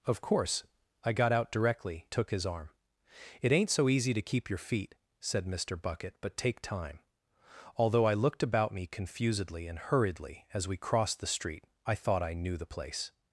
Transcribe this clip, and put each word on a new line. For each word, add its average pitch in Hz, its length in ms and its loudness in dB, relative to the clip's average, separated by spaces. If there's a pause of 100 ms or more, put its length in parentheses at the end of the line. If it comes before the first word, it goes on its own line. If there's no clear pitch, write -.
Of 120 160 0
course - 420 0 (400)
I 117 100 2
got 120 180 4
out 117 200 2
directly 110 600 0
took - 200 0
his 95 140 0
arm. 85 260 -6 (720)
"It 123 120 4
ain't 202 180 4
so 139 180 4
easy 131 240 4
to 110 180 -2
keep - 180 0
your 92 100 -2
feet," - 380 -4 (240)
said 92 260 -2
Mister 92 300 -4
Bucket, 87 440 -8
"but - 160 -6
take - 240 -2
time." 80 380 -6 (760)
Although 113 300 4
I 107 80 4
looked 120 280 2
about 110 300 2
me 92 160 -6
confusedly 92 800 -4
and 85 100 -8
hurriedly 90 760 -2
as 95 140 -2
we 95 100 -4
crossed - 440 0
the 95 100 -4
street, - 320 -6 (240)
I 110 80 2
thought 92 300 2
I 82 80 -2
knew 87 240 -2
the 82 100 -6
place. - 460 -8 (200)